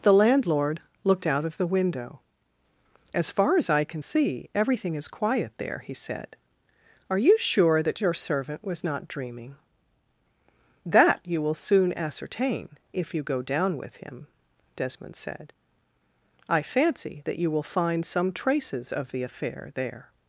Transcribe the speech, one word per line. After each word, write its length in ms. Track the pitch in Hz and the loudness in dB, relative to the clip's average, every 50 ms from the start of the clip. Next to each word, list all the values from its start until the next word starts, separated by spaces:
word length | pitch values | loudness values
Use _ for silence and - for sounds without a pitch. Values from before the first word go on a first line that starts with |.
The 120 | - 208 196 | 6 6 6
landlord 680 | 196 208 226 262 277 - 175 156 147 143 147 160 - - _ _ _ _ | 8 6 6 4 4 2 2 0 2 2 0 -2 -6 -8 _ _ _ _
looked 240 | 196 190 185 - | 2 2 2 2
out 180 | 165 139 139 151 | 0 0 0 -2
of 120 | 165 - | -4 -2
the 100 | - 180 | -2 -2
window. 540 | 165 190 190 185 185 - 131 120 127 - - _ _ _ _ _ _ _ _ _ _ _ _ _ _ _ _ _ _ - | 0 2 2 2 0 -2 -4 -8 -10 -14 -18 _ _ _ _ _ _ _ _ _ _ _ _ _ _ _ _ _ _ -2
"As 160 | 175 160 - | -2 -2 0
far 280 | - - 196 247 370 | 0 2 2 4 4
as 120 | 370 - - | 2 2 2
I 140 | 151 147 151 | 2 2 0
can 180 | - - | -2 -6
see, 500 | 156 147 - - 311 294 196 127 143 - - - | -8 -8 -2 0 0 0 0 -2 -4 -10 -4 -2
everything 400 | 202 214 254 262 - - 175 160 | 0 2 2 0 -2 -2 -4 -4
is 140 | 147 147 | -4 -6
quiet 460 | - - - 214 214 262 247 147 110 _ | -8 -6 -2 -2 0 0 0 -2 -4 _
there," 220 | - - - - - | -8 -6 -6 -6 -8
he 140 | - - 135 | -8 -10 -10
said. 420 | - - - 110 - - _ - _ _ _ _ _ _ _ _ _ _ _ _ _ _ _ | -10 -8 -8 -8 -8 -8 _ -18 _ _ _ _ _ _ _ _ _ _ _ _ _ _ _
"Are 80 | 190 | -2
you 180 | 190 233 320 440 440 | 4 8 6 6 6
sure 420 | - - - 214 175 165 160 156 | 4 0 4 4 6 6 6 4
that 180 | 156 160 - - | 2 0 0 2
your 140 | 214 180 165 | 0 0 2
servant 500 | - - - 156 139 131 139 151 - - | 0 -2 0 -2 -2 -2 -4 -10 -8 -6
was 200 | 196 175 - - | -8 -6 -4 -4
not 240 | 170 143 139 - | -4 -4 -4 -6
dreaming?" 480 | - - 151 131 123 120 120 117 131 139 _ _ _ _ _ _ _ _ _ _ _ _ _ _ _ _ _ _ _ _ _ _ _ _ _ _ | -8 -8 -8 -8 -8 -10 -12 -14 -14 -16 _ _ _ _ _ _ _ _ _ _ _ _ _ _ _ _ _ _ _ _ _ _ _ _ _ _
"That 340 | 175 160 220 311 339 - - _ | 4 6 6 8 6 4 0 _
you 180 | 175 170 160 | -4 -2 0
will 140 | 151 151 160 | 0 0 -2
soon 420 | - - - 202 190 190 175 - | -2 2 4 4 4 4 2 0
ascertain, 800 | - 165 151 - - 139 - - - 254 277 190 113 78 - 143 _ _ _ - | -2 -4 -6 -6 -8 -10 -10 -4 -2 -2 0 0 -4 -6 -10 -18 _ _ _ -6
if 200 | 160 156 - - | -6 -6 -4 -4
you 100 | 156 143 | -6 -2
go 180 | - 139 127 | -2 -2 -2
down 340 | 127 - 135 156 180 196 170 | -2 -2 0 0 0 0 -2
with 200 | 127 - 110 - | -4 -8 -10 -12
him," 320 | - - - 131 123 147 _ _ _ _ _ _ _ _ _ _ | -14 -16 -14 -14 -16 -18 _ _ _ _ _ _ _ _ _ _
Desmond 400 | - 135 127 - _ - - - | -6 -6 -6 -6 _ -12 -16 -14
said. 360 | - - - - - 151 - _ _ _ _ _ _ _ _ _ _ _ _ _ _ _ _ _ _ _ | -12 -10 -10 -10 -10 -14 -18 _ _ _ _ _ _ _ _ _ _ _ _ _ _ _ _ _ _ _
"I 140 | - 175 156 | 0 0 0
fancy 640 | 147 - - 247 302 339 277 - - - - 151 - | 0 0 0 2 2 2 0 -2 -10 -12 -12 -8 -6
that 160 | 160 - - | -6 -2 0
you 100 | 175 160 | 0 0
will 140 | 151 151 147 | 0 -2 -4
find 420 | - - 185 170 170 170 165 165 | -2 -2 0 0 2 0 0 -2
some 280 | - - 180 180 185 185 | -2 -2 0 -2 -2 -4
traces 580 | - - 262 277 302 - - - 123 123 - | -2 0 0 0 0 -2 -4 -6 -8 -6 -4
of 200 | 127 139 135 - | -6 -6 -6 -4
the 120 | - 131 123 | -4 -6 -6
affair 480 | 123 - - - 127 - - - - - | -6 -6 -6 -6 -6 -6 -8 -14 -10 -6
there." 360 | 131 131 120 - 120 131 _ _ _ _ | -6 -6 -6 -8 -12 -18 _ _ _ _